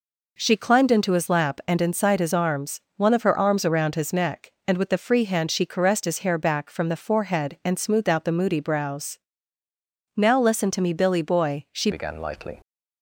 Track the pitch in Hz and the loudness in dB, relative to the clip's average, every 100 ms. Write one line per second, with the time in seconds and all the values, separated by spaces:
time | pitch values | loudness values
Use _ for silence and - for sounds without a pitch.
0 | _ _ _ - - 220 - 240 269 226 | _ _ _ -8 0 0 4 4 6 2
1 | 202 180 165 175 151 - - 175 170 175 | 2 0 2 0 0 -4 -2 0 0 0
2 | 202 196 165 175 170 143 143 - _ - | 0 2 0 0 0 -2 -6 -12 _ 0
3 | 208 233 208 - 196 202 170 160 156 160 | 2 4 2 2 2 2 0 0 0 -2
4 | 151 180 170 - - _ - 180 190 185 | -2 -2 -2 -4 -16 _ -4 -2 0 -2
5 | - 247 214 180 160 - 175 - 185 214 | 2 0 2 -2 -2 -2 -4 2 2 2
6 | 175 - 190 165 160 147 - - 165 165 | -4 -4 -2 0 0 -2 -6 -4 -4 -4
7 | - 220 190 175 143 - 180 185 - 214 | -2 -2 0 -2 -4 -4 -4 -2 0 0
8 | 214 160 170 165 190 160 147 151 143 143 | 2 0 0 -2 0 -2 -2 -2 -2 -8
9 | - - _ _ _ _ _ _ _ _ | -10 -14 _ _ _ _ _ _ _ _
10 | _ - 208 262 233 220 196 190 180 165 | _ 0 2 4 2 2 -2 0 -2 0
11 | 185 180 156 175 156 143 - - 214 - | 0 0 0 0 0 -4 -10 -4 -4 -2
12 | 76 78 78 - - - _ _ _ _ | -8 -8 -8 -8 -12 -14 _ _ _ _